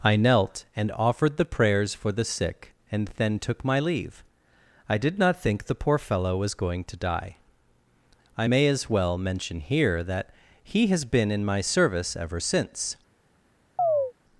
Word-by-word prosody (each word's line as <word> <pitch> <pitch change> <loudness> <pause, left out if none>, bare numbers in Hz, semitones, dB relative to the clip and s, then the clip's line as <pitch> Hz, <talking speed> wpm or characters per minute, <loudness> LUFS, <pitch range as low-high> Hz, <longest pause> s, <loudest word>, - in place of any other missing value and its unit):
I 110 -1 +6
knelt 115 -2 +4
and 105 -1 -2
offered 120 +7 +2
the 175 - +3
prayers 105 -6 +2
for 105 - -3
the 115 +3 -2
sick, - - -4 0.2
and 105 -1 -2
then 110 -3 +1
took 120 +3 -5
my 135 0 +2
leave. 160 -1 -3 0.7
I 105 - +3
did 150 - -1
not 180 -1 +4
think 105 -1 -1
the - - -2
poor 150 0 +2
fellow 90 -5 -1
was 100 +1 -1
going 90 -1 -4
to - - -13
die. - - -4 1.0
I 115 +1 +1
may 130 +5 +5
as 140 -1 0
well 90 -5 +1
mention 95 -1 -4
here, 85 - +1
that 95 0 -5 0.3
he 225 +3 +2
has 180 -6 +2
been 115 -3 +2
in 105 0 -1
my 100 -1 0
service 90 - +2
ever 85 0 -6
since. 180 - -1
105 Hz, 165 wpm, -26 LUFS, 95-140 Hz, 1.0 s, I